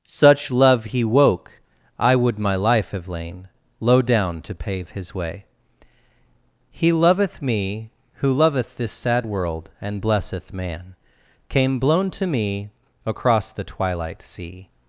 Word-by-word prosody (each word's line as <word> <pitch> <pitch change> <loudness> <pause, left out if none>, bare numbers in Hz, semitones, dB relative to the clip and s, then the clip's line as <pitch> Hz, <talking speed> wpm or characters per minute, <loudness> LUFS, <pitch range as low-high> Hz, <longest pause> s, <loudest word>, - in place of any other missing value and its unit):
Such 145 -3 +5
love 130 -2 +5
He 120 +3 -2
woke, 115 -3 +3 0.5
I 125 +2 +5
would 120 -3 +1
my 100 -2 0
life 110 +1 +2
have 95 -3 -8
lain 85 +1 -9 0.3
Low 125 +3 +5
down 105 -10 0
to - - -9
pave 95 -3 -7
His 95 -2 -9
way, 95 +1 -7 1.3
"He 165 - +2
loveth 175 +4 +3
me 110 -4 -3 0.2
Who 135 -1 +1
loveth 140 -4 +1
this 120 -3 -3
sad 120 -1 0
world, 85 -6 -5
and 105 0 -6
blesseth 100 -4 -2
man," 90 0 -8 0.5
Came 130 -1 +1
blown 165 +9 +2
to 195 - -3
me 105 - -3 0.3
across - - +1
the - - -8
twilight 85 -4 -5
sea. 90 +2 -9
110 Hz, 140 wpm, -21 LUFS, 95-130 Hz, 1.3 s, Such